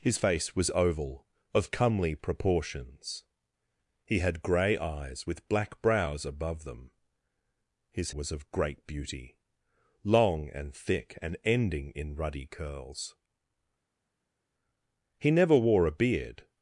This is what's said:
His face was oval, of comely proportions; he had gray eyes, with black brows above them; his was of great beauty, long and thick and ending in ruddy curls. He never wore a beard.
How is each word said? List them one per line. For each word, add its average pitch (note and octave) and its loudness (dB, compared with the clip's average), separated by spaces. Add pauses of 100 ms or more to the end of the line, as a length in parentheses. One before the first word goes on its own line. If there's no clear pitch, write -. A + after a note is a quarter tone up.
His - 2
face F2+ 0
was F2+ 2
oval, D#2 0 (260)
of G#2 2
comely G2 2
proportions; D2+ -2 (800)
he G#2+ 0
had F2 0
gray F#2 2
eyes, D2 -6
with - -8
black G#2 -2
brows F2+ 0
above D#2 -6
them; B1 -16 (1000)
his F2+ -4
was D2 -8
of D2 -10
great D2+ -2
beauty, C2+ -10 (640)
long G2+ 2
and C#2+ -10
thick - -4
and E2+ -6
ending F#2 0
in D2 -8
ruddy C#2+ -6
curls. C#2+ -12 (2000)
He D3 2
never D#3+ 6
wore G#2+ 6
a D2+ 2
beard. D2 -2 (180)